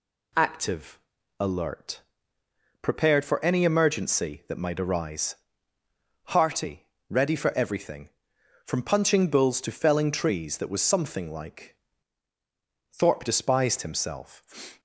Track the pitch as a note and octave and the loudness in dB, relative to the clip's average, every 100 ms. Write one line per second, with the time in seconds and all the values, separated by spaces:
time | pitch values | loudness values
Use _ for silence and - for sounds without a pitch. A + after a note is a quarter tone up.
0 | _ _ _ D#3+ D#3 - - E2+ - - | _ _ _ 0 0 -2 -4 -4 -8 -20
1 | _ _ _ _ G2+ F2+ D#2+ - - - | _ _ _ _ -2 -2 -4 -6 -12 -16
2 | _ _ _ _ _ _ _ _ - - | _ _ _ _ _ _ _ _ -4 2
3 | D#3+ D3 - C#3+ E3 F3+ F3 D#3+ D#3+ D3 | 4 4 2 0 2 2 4 4 4 2
4 | F#2+ - E2 D2+ _ E2 F2+ F2 F2+ F2 | -2 -2 -4 -6 _ -6 -4 -2 0 -2
5 | D#2 D#2 - - _ _ _ _ _ _ | -2 -6 -8 -8 _ _ _ _ _ _
6 | _ _ - F3+ D#3+ - E2+ C#2+ _ _ | _ _ 0 2 2 0 -8 -10 _ _
7 | _ A2+ C#3+ D#3+ D3 - A#2+ G2+ - D2 | _ 0 2 0 0 0 -2 -4 -6 -14
8 | D2 _ _ _ _ _ - B2+ B2 G#3 | -16 _ _ _ _ _ -4 -4 2 2
9 | G3+ G3 F3+ C#3+ C3 A#2+ - - D#3 D3+ | 4 2 4 4 2 0 -6 0 2 4
10 | D3+ D3 E3 F#2 D#2+ - - F#2+ - F#3 | 2 0 -2 -2 -4 -6 -4 -2 0 0
11 | D#3 - E2 D#2 D#2+ - - _ _ _ | 0 -6 -8 -8 -12 -16 -20 _ _ _
12 | _ _ _ _ _ _ _ _ _ - | _ _ _ _ _ _ _ _ _ 2
13 | E3+ - - - - C3 B2+ - D#2+ D#2+ | 2 2 -2 -2 2 2 2 -2 -4 -6
14 | - C#2 - - _ - - - | -6 -8 -12 -20 _ -18 -18 -18